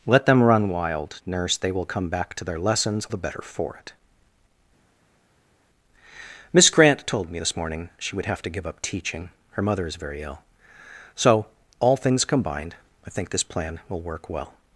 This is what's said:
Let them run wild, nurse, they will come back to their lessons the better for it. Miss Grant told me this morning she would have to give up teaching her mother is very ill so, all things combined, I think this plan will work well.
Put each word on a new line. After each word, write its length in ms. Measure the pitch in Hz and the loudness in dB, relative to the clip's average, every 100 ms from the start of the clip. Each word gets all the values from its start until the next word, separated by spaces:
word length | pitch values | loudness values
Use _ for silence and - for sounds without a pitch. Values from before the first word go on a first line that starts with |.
| - | 6
Let 180 | 131 | 4
them 160 | 139 131 | 6 6
run 280 | 117 110 101 | 6 6 2
wild, 520 | 87 85 78 76 - - | -2 -2 -4 -6 -12 -6
nurse, 300 | 90 90 - | -4 -2 -2
they 140 | 92 | -2
will 140 | 92 | -2
come 240 | 87 104 87 | -4 -4 -4
back 240 | 87 87 | -4 -6
to 100 | - | -8
their 140 | 87 82 | -8 -2
lessons 460 | 98 117 110 107 - | 0 0 0 -2 -4
the 100 | 98 | -6
better 220 | 80 - | -6 -8
for 380 | - - 82 - | -10 -6 -6 -8
it. 140 | - - _ _ _ _ _ _ _ _ _ _ _ _ _ _ _ _ _ _ _ _ - - - - - | -18 -20 _ _ _ _ _ _ _ _ _ _ _ _ _ _ _ _ _ _ _ _ -20 -20 -20 -20 2
Miss 160 | 170 - | 6 6
Grant 380 | - 151 139 - | 8 6 6 -2
told 240 | 120 85 | -4 -4
me 80 | 85 | -6
this 180 | 82 | -6
morning 340 | - 80 78 85 _ | -6 -6 -6 -10 _
she 180 | - 98 | -8 -6
would 80 | |
have 180 | - 95 | -4 -6
to 60 | 95 | -6
give 180 | 90 82 | -8 -8
up 140 | - | -8
teaching 480 | - 95 - 85 85 _ _ | -8 -6 -8 -10 -14 _ _
her 120 | - | -2
mother 240 | 101 98 82 | 0 0 -4
is 80 | |
very 260 | 76 73 73 | -8 -10 -10
ill 160 | 76 - _ _ _ - - - - | -10 -14 _ _ _ -20 -20 -20 -20
so, 320 | - 127 110 - _ _ _ | 2 4 4 0 _ _ _
all 180 | 120 131 | 2 2
things 280 | 135 127 | 2 0
combined, 500 | - 139 82 73 82 - _ _ - | 2 0 0 -6 -10 -16 _ _ -10
I 40 | |
think 200 | - 87 | -8 -6
this 120 | - | -6
plan 360 | - 95 80 80 - | -4 -6 -6 -8 -10
will 120 | 90 | -10
work 280 | 85 78 - | -8 -10 -8
well. 280 | 80 71 _ _ | -8 -8 _ _